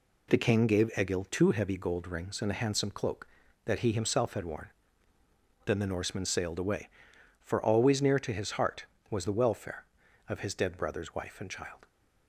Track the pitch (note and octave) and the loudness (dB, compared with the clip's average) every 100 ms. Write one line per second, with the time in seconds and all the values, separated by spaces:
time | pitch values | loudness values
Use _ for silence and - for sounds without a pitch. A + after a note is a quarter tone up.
0 | _ _ - - - A2+ A#2 G#2 A2+ - | _ _ 0 2 4 4 6 4 4 0
1 | F#2+ F#2 G2+ - F3 G2+ G2 F#2+ F#2 F2 | -2 -2 -4 2 4 4 -2 -2 -2 -4
2 | F2+ E2+ F2+ - G#2 F#2+ A2 G#2 G#2 - | -4 -8 -8 -4 -4 -2 -2 -2 -4 -2
3 | G#2 - - _ _ _ - G2 A#2+ A2 | -4 -4 -14 _ _ _ -4 0 0 0
4 | A2+ C#3 A#2 A2 F2 D2+ G#2+ _ _ _ | 0 0 0 -4 -6 -10 -12 _ _ _
5 | _ _ _ _ _ _ - G2+ G2+ F2+ | _ _ _ _ _ _ -2 0 0 -2
6 | F2 G2 F#2 - E2+ E2+ F#2 G2 - - | -4 -4 -2 -2 -2 -2 -2 -4 -6 -20
7 | - - - _ - A2+ A2 A2+ C3 C3+ | -20 -20 -20 _ -4 0 4 6 6 6
8 | C#3 C#3 - G#2 G2 - A2+ - - _ | 4 2 0 -4 -4 0 -2 -2 -18 _
9 | _ G#2 G#2 G2+ B2 G2+ - - - _ | _ -4 -2 2 2 0 -8 -14 -16 _
10 | _ _ - G#2 G#2 - F#2+ F2 D#2+ D2+ | _ _ -10 -6 -6 -2 -2 -2 -6 -6
11 | E2 - - - F#2+ - - - - _ | -8 -8 -10 -14 -12 -10 -12 -16 -20 _
12 | _ _ | _ _